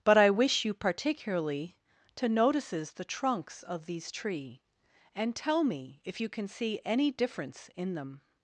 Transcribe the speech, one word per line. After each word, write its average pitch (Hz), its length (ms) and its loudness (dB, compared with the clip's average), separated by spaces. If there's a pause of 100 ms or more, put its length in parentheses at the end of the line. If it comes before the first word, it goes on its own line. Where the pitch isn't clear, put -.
But 214 140 8
I 202 120 10
wish 226 360 2
you 214 80 0
particularly 175 1040 -2 (380)
to 254 120 -2
notices 226 680 2
the 185 120 -10
trunks - 580 -4
of 170 220 -8
these 170 260 -8
tree 143 500 -6 (520)
and 226 220 -2
tell 311 280 0
me 135 400 -2
if - 180 -8
you 226 100 -2
can 202 180 -6
see 220 380 -4
any 269 260 2
difference 175 640 -4
in 180 200 -4
them." 139 260 -10 (220)